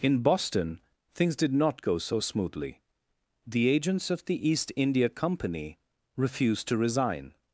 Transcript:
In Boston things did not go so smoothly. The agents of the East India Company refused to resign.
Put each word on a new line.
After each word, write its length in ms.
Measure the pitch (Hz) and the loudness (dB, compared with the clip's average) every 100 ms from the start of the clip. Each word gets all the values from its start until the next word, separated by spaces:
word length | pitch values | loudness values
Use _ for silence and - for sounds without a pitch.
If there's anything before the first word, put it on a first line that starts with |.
In 220 | 135 131 | 2 4
Boston 580 | 120 185 - 101 82 80 _ _ _ | 4 2 0 -2 -2 -6 _ _ _
things 220 | - 175 | 0 0
did 180 | 143 151 | 2 2
not 300 | 135 151 135 | 2 2 0
go 160 | - 85 | -2 -2
so 240 | - 110 | 0 -4
smoothly. 580 | - 110 87 80 69 - _ _ _ _ _ _ - | -2 -4 -4 -6 -10 -12 _ _ _ _ _ _ -4
The 220 | 117 120 | 0 2
agents 420 | 147 160 190 - | 2 0 -2 -2
of 140 | 175 | -4
the 240 | - 180 151 | -2 0 0
East 240 | 160 - - | 0 -2 0
India 320 | 135 131 120 | 2 4 2
Company 680 | - 165 175 98 85 76 - _ _ _ - | 0 -2 -2 -4 -4 -8 -14 _ _ _ -4
refused 540 | 131 131 123 107 - | -2 2 0 0 0
to 80 | 113 | 0
resign. 560 | 117 120 123 78 67 _ _ | 2 2 0 -2 -10 _ _